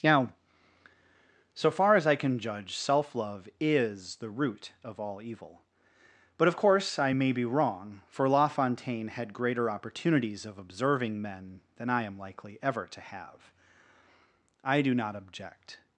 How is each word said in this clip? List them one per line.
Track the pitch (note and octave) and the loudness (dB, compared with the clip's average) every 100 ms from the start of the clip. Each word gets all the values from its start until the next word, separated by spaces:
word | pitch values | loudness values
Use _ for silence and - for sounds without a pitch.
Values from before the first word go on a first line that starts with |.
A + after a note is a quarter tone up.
Now, | D#3 D3+ A#2+ - _ _ _ _ - _ _ _ _ _ _ | 6 6 4 -8 _ _ _ _ -20 _ _ _ _ _ _
so | - D#3+ | 0 0
far | E3 G3 | 4 6
as | G#3 D#3 | 6 6
I | |
can | C#3+ C3+ B2 | 2 2 0
judge, | A2 G#2 G2 | -4 -8 -8
self | - - C#3+ D3 | -6 2 2 2
love | A#2+ G#2 G2+ F#2 _ | -6 -6 -8 -16 _
is | D#3 D3 A#2 G2+ F#2 - | 0 2 0 -4 -14 -12
the | A2+ | -10
root | G#2+ C#3+ G#2 - _ | -4 -4 -4 -16 _
of | A#2+ G#2 | -14 -10
all | G#2 G2 | -8 -8
evil; | A#2 A2 E2 E2+ _ _ _ _ _ _ _ - | -12 -14 -16 -20 _ _ _ _ _ _ _ 2
but, | E3 | 2
of | |
course, | E3+ G#3 F#3+ G3 - | 6 6 6 2 0
I | C3+ | 2
may | C3 C3 | 2 2
be | B2 | 2
wrong, | A#2+ C3+ C3+ F#2 G2+ G#2 _ | 0 2 2 0 -12 -18 _
for | - C3+ | -2 2
La | C#3 D3 | 4 4
Fontaine | - B2+ A#2+ - A#2 A2 | 2 0 0 -4 -6 -6
had | B2+ A2+ | -8 -10
greater | G2+ A#2+ A#2+ A#2 | -4 -2 0 -2
opportunities | G#2 A2+ - E3+ D3+ A2+ G2+ | -2 -10 -4 2 2 2 -6
of | G#2+ G2+ | -12 -14
observing | F2+ F#2 C3 C#3 A#2 G#2+ | -16 -2 0 2 0 -4
men | G#2 F#2+ F#2+ F#2 _ _ | -8 -10 -14 -18 _ _
than | A#2+ | -2
I | B2 | -2
am | G#2+ G2 | -2 -10
likely | G2 - G#2+ G#2 | -14 -14 -18 -4
ever | C#3 A#2 F2+ | -4 -4 -8
to | - | -14
have. | - G2 E2 D#2 - _ _ _ _ _ _ _ _ _ _ _ | -14 -14 -16 -20 -20 _ _ _ _ _ _ _ _ _ _ _
I | C3+ C#3+ | 0 2
do | C#3 | 2
not | B2 G#2+ G2+ | 0 -2 -8
object | F#2 - F#2+ - - - _ | -14 -16 -16 -18 -20 -20 _